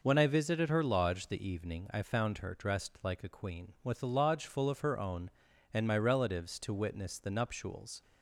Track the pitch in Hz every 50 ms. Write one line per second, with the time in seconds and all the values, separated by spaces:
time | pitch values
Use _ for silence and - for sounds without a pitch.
0 | - 127 139 151 151 143 143 156 147 156 170 160 165 147 156 160 156 131 107 90
1 | 87 87 90 95 - - 104 - 98 98 90 82 87 87 82 82 92 - - 107
2 | 98 - - 117 110 107 101 - - 92 90 - - 101 98 101 - - - -
3 | - 95 92 - - 95 - - - 98 85 85 90 98 - _ - 127 117 -
4 | - 123 123 135 147 156 160 147 - - - 143 139 139 139 - - 147 127 113
5 | 104 95 90 87 90 - _ _ _ _ _ _ _ _ - 110 113 113 107 107
6 | 107 120 131 135 127 107 92 87 85 - - - - - 104 98 107 104 - 104
7 | 98 87 - - _ 98 98 113 120 - - - - 95 92 - - - - -
8 | _ _ _ _